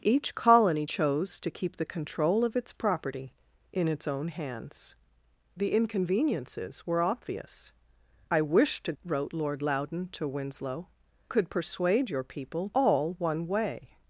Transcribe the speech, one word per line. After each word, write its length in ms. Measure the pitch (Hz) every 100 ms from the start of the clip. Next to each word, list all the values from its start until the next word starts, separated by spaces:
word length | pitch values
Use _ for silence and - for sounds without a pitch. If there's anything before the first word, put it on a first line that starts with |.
Each 300 | 208 269 -
colony 540 | - 233 233 208 151
chose 560 | 151 - 151 143 190 -
to 100 | 170
keep 240 | - 180
the 100 | -
control 600 | 160 170 151 - 156 214
of 100 | 233
its 160 | 247 -
property 600 | - 220 170 139 131 135 _ _ _ _
in 160 | 185 165
its 180 | 151 -
own 220 | 139 165
hands. 680 | 147 139 117 131 - - - _ _ _ _ _ 175
The 160 | 202
inconveniences 1120 | 226 226 208 175 196 302 170 127 - 95 - -
were 140 | 170
obvious: 720 | 175 240 - 117 - - - _ _ _ _ _ _
"I 100 | 165
wish 400 | 151 175 285 -
to," 80 | - 147
Wrote 300 | 175 143 143
Lord 280 | 165 151 143
Loudon 460 | 147 139 143 170 185
to 160 | - 147
Winslow, 580 | 139 139 - 135 135 185 _ _ _ _
"could 240 | 240 175
persuade 580 | 190 - - 175 220 254
your 140 | 135
people 480 | 131 - 131 160 196
all 400 | 262 262 139 156 180
one 260 | 170 156 170
way." 520 | 202 208 123 - _